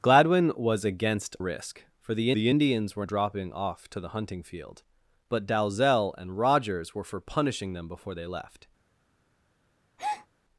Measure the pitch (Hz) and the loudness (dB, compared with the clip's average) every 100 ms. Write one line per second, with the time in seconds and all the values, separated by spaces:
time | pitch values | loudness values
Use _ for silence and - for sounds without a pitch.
0 | 127 135 160 180 170 - 117 107 104 92 | 10 8 8 6 4 2 0 2 0 0
1 | 110 107 - - 92 71 - - _ _ | 0 0 -4 -6 -6 -6 -10 -16 _ _
2 | - 110 117 127 113 147 147 117 104 - | -6 -2 2 2 4 4 4 2 -2 -6
3 | 98 101 104 101 92 87 98 85 - 104 | -4 0 0 -2 -8 -4 -6 -6 -10 -10
4 | 87 110 107 92 - 87 57 - _ _ | -8 -6 -6 -8 -10 -14 -14 -18 _ _
5 | _ _ _ 117 101 110 104 101 139 123 | _ _ _ -4 0 0 0 2 4 4
6 | 98 - 90 92 123 143 104 90 82 104 | 0 -4 -10 -2 2 2 0 -6 -6 -12
7 | 95 101 - 156 143 - 98 90 85 87 | -10 -12 -6 -4 -2 -4 -8 -8 -10 -12
8 | 101 87 85 90 - - - _ _ _ | -10 -10 -8 -10 -12 -20 -20 _ _ _
9 | _ _ _ _ _ _ _ _ _ _ | _ _ _ _ _ _ _ _ _ _
10 | 807 807 - _ _ | -6 -6 -12 _ _